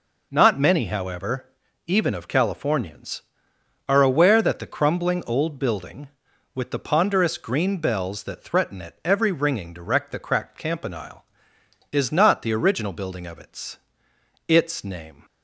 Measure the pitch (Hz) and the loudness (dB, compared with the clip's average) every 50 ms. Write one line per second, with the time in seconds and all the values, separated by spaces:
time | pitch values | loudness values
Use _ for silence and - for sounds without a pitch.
0 | _ _ _ _ _ _ 135 143 180 220 - 139 139 160 190 160 113 87 107 101 | _ _ _ _ _ _ 4 6 6 6 6 4 4 4 4 2 0 -2 -2 -4
1 | 92 92 90 87 90 104 123 131 - _ _ _ _ _ _ _ _ - 180 214 | -4 -4 -6 -6 -4 -4 -4 -4 -6 _ _ _ _ _ _ _ _ 0 0 0
2 | 190 143 104 90 85 - - 135 120 101 85 - - 143 151 143 104 82 73 65 | 2 0 -2 -2 -8 0 2 2 2 2 0 -4 -2 -2 0 0 -2 -6 -10 -16
3 | - - - - _ _ _ _ _ _ _ _ _ _ _ _ _ - 139 139 | -14 -12 -12 -12 _ _ _ _ _ _ _ _ _ _ _ _ _ 2 4 6
4 | 139 135 131 147 170 190 220 226 190 156 123 - 110 - - - 147 147 170 175 | 6 6 6 6 6 6 6 4 4 0 -2 -2 -8 -12 -4 0 2 2 2 2
5 | 175 175 180 180 - - 117 131 151 165 147 127 135 123 110 95 85 69 78 117 | 0 0 -2 -2 -2 -2 -2 0 0 -2 -2 -2 0 0 0 -2 -4 -10 -14 -14
6 | 143 135 _ _ _ _ _ _ _ _ _ 131 123 - - - - - 156 156 | -16 -16 _ _ _ _ _ _ _ _ _ -6 -6 -4 -6 -8 -2 0 2 2
7 | 185 202 196 190 180 160 - - - - 120 147 175 190 196 170 143 135 110 98 | 2 2 2 2 0 0 -2 -6 -6 -2 -2 0 0 0 -2 -2 -2 -2 0 0
8 | 92 92 104 - - - 92 - - - - 185 180 - 101 95 87 82 _ _ | -2 -4 -6 -8 -8 -10 -10 -10 -10 -2 -2 -2 -2 -2 -8 -12 -12 -14 _ _
9 | _ 165 196 196 220 208 180 135 143 147 139 104 85 85 85 85 85 95 117 143 | _ -2 0 2 0 -2 0 0 -2 -2 0 -2 -6 -8 -12 -12 -4 -2 -2 -2
10 | - - - - - - 139 110 - - _ - - 156 170 160 - 98 87 80 | -2 -4 -10 -10 -4 -2 -2 -2 -2 -6 _ -8 -6 -6 -6 -4 -6 -8 -8 -8
11 | 73 - - - _ _ _ _ _ _ _ _ _ _ _ _ _ _ - 147 | -12 -12 -16 -20 _ _ _ _ _ _ _ _ _ _ _ _ _ _ -2 -2
12 | 135 117 151 165 208 208 151 - - 113 110 110 131 190 196 - 104 101 87 104 | -2 0 2 4 4 4 4 2 -2 -2 -2 0 0 0 0 0 -4 -6 -6 -6
13 | 98 92 90 90 87 85 82 78 - _ _ - - - - _ _ _ _ _ | -6 -6 -6 -8 -10 -10 -12 -14 -18 _ _ -14 -14 -14 -14 _ _ _ _ _
14 | _ _ _ _ _ _ _ _ _ - 165 165 165 - - - - 101 92 85 | _ _ _ _ _ _ _ _ _ 4 4 4 4 2 -10 -10 -8 -8 -8 -8
15 | 80 80 71 69 - _ _ _ | -10 -14 -18 -20 -20 _ _ _